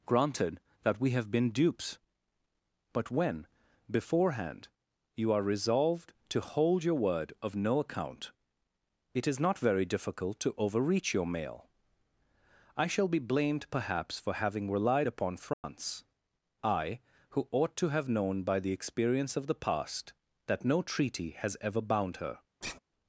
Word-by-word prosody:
Granted 125 +3 +2 0.2
that - - +2
we 135 0 +3
have 120 -5 0
been 120 +1 +3
dupes; 155 +8 +2 0.9
but - - -2
when, 80 -2 0 0.4
beforehand, 120 - +1 0.5
you 110 0 +2
are 105 -1 +3
resolved 115 +12 +2 0.2
to - - +1
hold 170 +4 +3
your 170 0 +3
word 80 - 0
of 110 -2 -4
no 110 +7 +3
account, 150 - -5 0.8
it 125 +1 -1
is 140 -2 +2
not 185 +4 +3
very 95 0 +4
difficult 95 +2 -3
to - - 0
overreach 120 - +2
your 90 -3 +1
mail. 80 -7 -6 1.1
I 150 - +2
shall 195 +3 +3
be 170 -2 +2
blamed 145 +3 +1
perhaps - - -2
for - - -2
having 105 -1 -1
relied 120 +8 +4
upon 95 -7 -2
France, - - -6 0.6
I - - 0 0.3
who - - -1
ought 160 - +2
to 180 -3 +2
have 150 -2 0
known 95 -4 +1
by 95 0 +1
the 95 0 -1
experience 125 +8 0
of 140 -2 -3
the 160 - -1
past - - -2 0.3
that - - -1
no 155 +8 +4
treaty 110 - -1
has 105 -2 -3
ever 105 +2 -1
bound 105 -5 0
her! - - -6
120 Hz, 150 wpm, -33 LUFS, 100-150 Hz, 1.1 s, very